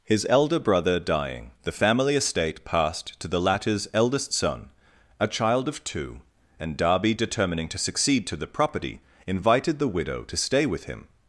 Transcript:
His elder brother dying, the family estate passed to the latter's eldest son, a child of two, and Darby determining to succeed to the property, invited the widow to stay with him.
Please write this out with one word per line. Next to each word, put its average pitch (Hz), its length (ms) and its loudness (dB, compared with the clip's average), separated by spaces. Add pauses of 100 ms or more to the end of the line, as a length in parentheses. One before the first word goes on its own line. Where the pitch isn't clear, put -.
His 110 260 2
elder 147 300 4
brother 90 400 2
dying, 69 520 -4 (120)
the 85 80 -4
family 131 440 2
estate 85 500 -2
passed - 540 -2
to - 80 -10
the 87 140 0
latter's 101 520 0
eldest 123 400 0
son, 64 360 -2 (500)
a 110 80 2
child 117 400 0
of 151 160 -8
two, 62 380 -8 (380)
and 78 180 -6
Darby 92 360 4
determining 92 560 -2
to - 100 -10
succeed - 500 0
to 87 80 -6
the 76 120 -8
property, 73 540 -4 (260)
invited 113 500 2
the 143 100 0
widow 69 360 -2
to - 120 -10
stay 143 300 2
with 87 200 -2
him. 58 240 -12 (180)